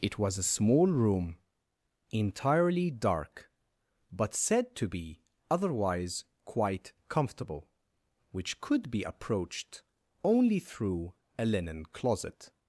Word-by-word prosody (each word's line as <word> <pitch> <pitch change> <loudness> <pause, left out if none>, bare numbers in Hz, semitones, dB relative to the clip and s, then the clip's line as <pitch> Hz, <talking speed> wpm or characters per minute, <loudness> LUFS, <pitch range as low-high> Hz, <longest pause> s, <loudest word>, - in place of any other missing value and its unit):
It 100 - -1
was 100 -2 0
a 95 - -3
small 125 - +6
room, 100 - +2 0.7
entirely 150 - +3
dark, 95 - -2 0.6
but - - -2
said 245 +3 +2
to 115 - -1
be 85 -2 -9 0.3
otherwise 95 - 0 0.2
quite 100 -5 -2
comfortable, - - -3 0.6
which 95 -1 -5
could 290 - 0
be 110 -4 -2
approached - - -5 0.4
only 230 -2 +6
through 95 - -4 0.2
a 115 - 0
linen 85 -8 -1
closet. 80 - -3
105 Hz, 110 wpm, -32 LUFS, -, 0.7 s, small